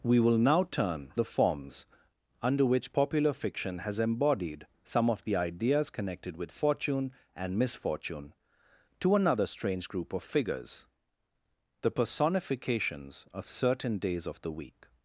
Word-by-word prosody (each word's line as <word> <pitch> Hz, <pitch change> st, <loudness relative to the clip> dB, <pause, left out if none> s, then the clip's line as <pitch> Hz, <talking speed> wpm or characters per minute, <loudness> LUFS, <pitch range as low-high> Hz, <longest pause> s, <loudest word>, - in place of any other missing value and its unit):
We 120 Hz, 0 st, +6 dB
will 115 Hz, 0 st, +6 dB
now 145 Hz, +10 st, +6 dB
turn 85 Hz, -, -3 dB
the -, -, +1 dB
forms 70 Hz, -2 st, 0 dB, 0.6 s
under 135 Hz, +3 st, +3 dB
which 125 Hz, 0 st, +1 dB
popular 145 Hz, +1 st, +3 dB
fiction 95 Hz, -9 st, -4 dB
has 105 Hz, +3 st, -4 dB
embodied 115 Hz, -, +1 dB, 0.2 s
some 120 Hz, 0 st, +2 dB
of 105 Hz, -3 st, -1 dB
the 105 Hz, -, 0 dB
ideas 115 Hz, -, +1 dB
connected 90 Hz, -3 st, -6 dB
with 85 Hz, -, -7 dB
Fortune 140 Hz, -3 st, 0 dB, 0.2 s
and 95 Hz, +2 st, -4 dB
Misfortune, 75 Hz, -, -2 dB, 0.7 s
to 185 Hz, +3 st, +5 dB
another 175 Hz, -, +4 dB
strange 95 Hz, -2 st, -3 dB
group 90 Hz, -4 st, -6 dB
of -, -, -3 dB
figures -, -, -2 dB, 0.9 s
the -, -, +2 dB
personifications 125 Hz, -, -1 dB
of -, -, -8 dB
certain 125 Hz, -3 st, +1 dB
days 90 Hz, -4 st, -2 dB
of -, -, -8 dB
the 80 Hz, -, -5 dB
week. 80 Hz, -, -13 dB
115 Hz, 140 wpm, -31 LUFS, 90-135 Hz, 0.9 s, We